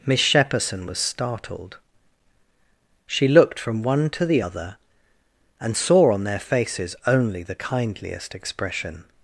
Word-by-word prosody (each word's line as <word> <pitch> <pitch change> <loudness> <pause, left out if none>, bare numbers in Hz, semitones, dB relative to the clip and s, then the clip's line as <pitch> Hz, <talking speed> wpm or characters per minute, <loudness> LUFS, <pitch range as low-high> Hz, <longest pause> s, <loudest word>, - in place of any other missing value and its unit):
Miss 130 -2 +2
Shepperson 125 -11 +3
was 90 - -9
startled. - - -5 1.3
She 135 - +1
looked 155 +5 +6
from 110 -2 -5
one 140 +5 +1
to 175 - -2
the 165 - +2
other, 90 - -7 0.8
and 115 -1 -4
saw 175 - +6
on 100 0 -3
their 100 -1 -3
faces 100 -7 -3
only 120 -8 +1
the 95 +2 -10
kindliest 120 0 -6
expression. - - -7
120 Hz, 130 wpm, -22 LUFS, 100-135 Hz, 1.3 s, looked